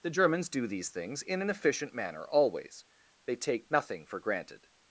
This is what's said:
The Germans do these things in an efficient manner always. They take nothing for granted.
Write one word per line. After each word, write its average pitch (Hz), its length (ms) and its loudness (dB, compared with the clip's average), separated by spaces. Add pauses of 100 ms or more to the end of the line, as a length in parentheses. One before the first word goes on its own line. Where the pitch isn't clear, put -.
The 175 60 -2
Germans 170 400 4
do 131 160 -2
these 98 240 -6
things 101 320 -6
in 95 200 -4
an 98 80 -2
efficient 151 440 0
manner 87 340 -6
always. 95 580 2 (420)
They 123 80 0
take 120 340 -2
nothing 98 360 0
for 98 140 -8
granted. 90 480 -4 (240)